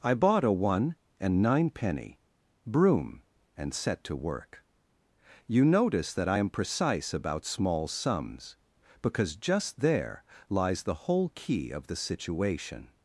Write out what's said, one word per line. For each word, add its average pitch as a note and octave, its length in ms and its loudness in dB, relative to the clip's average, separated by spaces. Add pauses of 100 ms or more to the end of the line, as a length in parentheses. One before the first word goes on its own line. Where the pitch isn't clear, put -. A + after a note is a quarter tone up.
I B2 120 2
bought F#3 280 4
a A2+ 80 6
one G2 440 2 (240)
and F#2 240 4
ninepenny A2+ 760 0 (460)
broom G#2+ 580 2 (340)
and D2 180 -6
set - 300 -4
to D#2 100 -6
work. C#2 500 -8 (840)
You B2 180 4
notice D#3+ 480 2
that F2+ 160 0
I G2 100 2
am G2+ 140 2
precise G#2+ 640 -2
about D#2 320 -4
small E2+ 420 -2
sums, C2 720 -6 (420)
because F#2 360 -2
just - 440 -2
there G#2+ 440 0 (260)
lies F#2 320 0
the - 240 -6
whole F3+ 280 0
key D2 360 -4
of C#2+ 180 -10
the F2+ 80 -6
situation. E2+ 920 -4 (160)